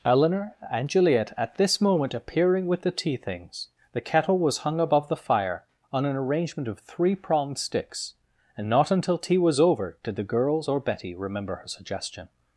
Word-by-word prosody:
Eleanor 165 +12 +3 0.2
and 140 - -2
Juliet 170 - +4
at 115 - -4
this 200 +1 +4
moment 170 -11 +3
appearing 180 +9 +1
with 180 0 0
the 180 - 0
tea 155 -6 -2
things, 90 -5 -9 0.2
the - - -3
kettle 160 +4 +2
was 155 -7 +1
hung 155 +2 -1
above 150 -2 +3
the 160 - 0
fire 95 - -1 0.3
on 135 +1 0
an 140 -1 -1
arrangement 145 +1 -2
of 105 - -6
three 180 +3 0
pronged 150 -7 -1
sticks - - -4 0.4
and 105 +1 -6
not 150 +9 +4
until 180 -2 +2
tea 180 +2 +1
was 165 -5 +3
over 170 0 +3
did 110 -4 -5
the 105 - -3
girls 145 +9 0
or 140 +1 +1
Betty 90 -8 -5
remember 100 +1 -6
her - - -18
suggestion. - - -8
150 Hz, 185 wpm, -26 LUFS, 120-175 Hz, 0.4 s, Juliet